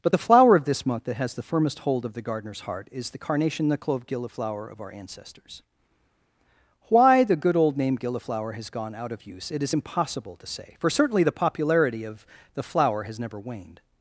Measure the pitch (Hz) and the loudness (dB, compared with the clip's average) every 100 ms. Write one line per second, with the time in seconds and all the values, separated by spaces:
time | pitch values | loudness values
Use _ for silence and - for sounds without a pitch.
0 | 170 175 - 233 254 180 143 135 131 117 | 2 0 6 8 10 6 4 -2 -2 -4
1 | - 117 127 - - 165 156 - 143 127 | -4 -4 -4 -6 -4 0 0 0 -2 -2
2 | 117 110 117 110 107 101 - 92 101 131 | -4 -8 -8 -8 -8 -12 -8 -8 -8 -12
3 | 120 - - 147 156 - 151 147 - 131 | -10 -10 -2 0 0 0 0 0 -2 -4
4 | 120 127 120 - 110 104 107 107 98 98 | -4 -8 -6 -6 -6 -6 -10 -14 -14 -14
5 | 95 - 98 - _ - _ _ _ _ | -16 -18 -20 -20 _ -20 _ _ _ _
6 | _ _ _ _ _ _ _ _ _ 226 | _ _ _ _ _ _ _ _ _ 6
7 | 262 262 233 160 175 170 156 139 135 127 | 8 6 4 2 2 4 2 2 -2 -2
8 | 123 123 - 110 110 113 110 117 110 107 | -4 -6 -6 -6 -6 -8 -10 -8 -8 -8
9 | 120 113 104 92 - 151 139 156 - - | -10 -10 -12 -16 -8 -4 0 -2 -2 -4
10 | 151 135 104 87 - - - - 165 - | -2 -6 -10 -16 -14 -14 -14 -2 0 2
11 | 294 214 156 - 170 - 151 165 139 113 | 2 4 2 2 -2 0 2 2 2 -2
12 | 110 107 _ - _ - - 170 139 107 | -10 -14 _ -20 _ -10 -4 2 2 0
13 | 104 110 113 104 107 113 87 85 _ _ | -6 -8 -8 -8 -10 -12 -14 -20 _ _